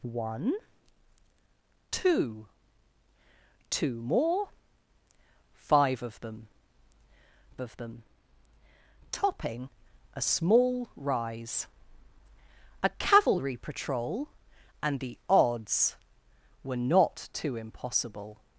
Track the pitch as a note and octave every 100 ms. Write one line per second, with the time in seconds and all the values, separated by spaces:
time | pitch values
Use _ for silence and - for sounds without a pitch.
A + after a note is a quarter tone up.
0 | B2 A#2 A2+ A2+ G3+ G4+ _ _ _ _
1 | _ _ _ _ _ _ _ _ _ -
2 | F#4 D4+ C3 G#2+ G#2+ _ _ _ _ _
3 | _ _ _ _ _ _ _ - C#3+ A#2
4 | A#2 F#3+ D#4+ F#4 G4+ - _ _ _ _
5 | _ _ _ _ _ _ - D3 C#3 B2+
6 | A#2+ - A2+ A2 A2 _ _ _ _ _
7 | _ - - _ - - A#2+ - A#2 A#2
8 | - _ _ _ _ - - - _ -
9 | - - G4+ - B2+ A#2 C3 - - -
10 | - - - - E3 A#3 B3+ B3+ A#3+ -
11 | C#3 B2+ A#2 A#2 A2+ - - - - -
12 | - - - - - - - - F#3+ -
13 | - G#4 F4 F#3 C3+ B2 - - - B2+
14 | A#2+ G#3 D4+ - - - - - D3+ C#3
15 | B2+ - - F#3 B2+ A#2 G#2+ - - -
16 | _ _ _ - _ - C3+ B2 B2 F3+
17 | E3 - - - D3+ A#2+ A2+ - B2+ -
18 | A#2 G#2 G#2 G#2 _